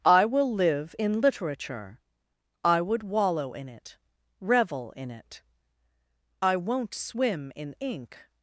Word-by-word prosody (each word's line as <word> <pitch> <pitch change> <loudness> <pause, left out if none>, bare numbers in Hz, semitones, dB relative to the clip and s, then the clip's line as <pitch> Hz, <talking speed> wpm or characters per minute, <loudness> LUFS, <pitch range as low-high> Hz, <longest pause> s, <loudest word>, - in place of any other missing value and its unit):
I 180 +2 +9
will 270 +3 +2
live 165 -7 0
in 215 0 0
literature, 135 - -2 0.6
I 170 0 +5
would 215 +6 -1
wallow 190 -10 0
in 135 -2 -11
it, 115 -3 -17 0.4
revel 185 - +1
in 130 -2 -10
it; 115 -1 -16 1.0
I 190 0 +4
won't 225 +5 -3
swim 205 - -2
in 145 -1 -10
ink! 235 - -9
180 Hz, 130 wpm, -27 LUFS, 140-220 Hz, 1.0 s, I